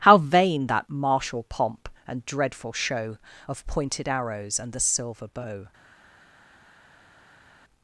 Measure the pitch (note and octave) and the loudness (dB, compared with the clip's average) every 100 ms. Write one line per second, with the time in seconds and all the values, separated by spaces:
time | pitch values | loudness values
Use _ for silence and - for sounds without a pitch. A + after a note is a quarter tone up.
0 | G3+ G3+ C#3+ F3 F#3 D3+ C3 A2 - C#3+ | 10 8 8 4 4 0 0 -2 -2 -4
1 | C#3 C3+ - A#2+ - - A2+ A2+ - - | 2 0 0 -8 -8 -4 -4 -4 -18 -18
2 | - B2+ - C#3 C3+ - A#2+ - - B2 | -12 -10 -8 -4 -4 -4 -10 -6 -4 -4
3 | A2 G#2+ - - - C3+ - - C#3 - | -6 -10 -18 -18 -12 -10 -4 -4 -4 -6
4 | D3 C3 A#2+ G#2 G#2 - A#2+ B2 - - | -4 -4 -4 -8 -6 -6 -6 -4 -2 -2
5 | A#2+ A2 G#2+ - A#2+ G2+ G2+ - - - | -4 -12 -14 -12 -10 -12 -14 -20 -20 -20
6 | - - - - - - - - - - | -20 -20 -20 -20 -20 -20 -20 -20 -20 -20
7 | - - - - - - _ _ | -20 -20 -20 -20 -20 -20 _ _